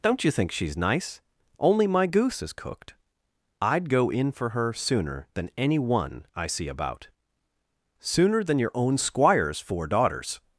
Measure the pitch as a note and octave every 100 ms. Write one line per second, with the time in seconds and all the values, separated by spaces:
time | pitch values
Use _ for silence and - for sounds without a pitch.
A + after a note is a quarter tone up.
0 | G#3+ B3+ E3 - F2 - E2 D2 F2 C#3+
1 | - - _ _ _ _ E3 G#3+ G#3 F#3
2 | F#3 F#3+ B3+ - D#2+ - - - - _
3 | _ _ _ _ _ _ G#2 D#3+ E3+ B2+
4 | B2 B2 C#3 - A#2+ A#2 A#2 A2+ - B2
5 | D#2 C#2 - - F2 - C3+ D#3 A#2+ A#2+
6 | C#2+ B1 - - E2 - D2+ C2+ C#2+ B1
7 | - _ _ _ _ _ _ _ _ _
8 | - - F#3+ A3 F3+ C#3+ A#2 B2 B2 C3+
9 | - C3 D3+ F3 D#2 D#2 - F2 D#2 G2+
10 | B2+ - - - _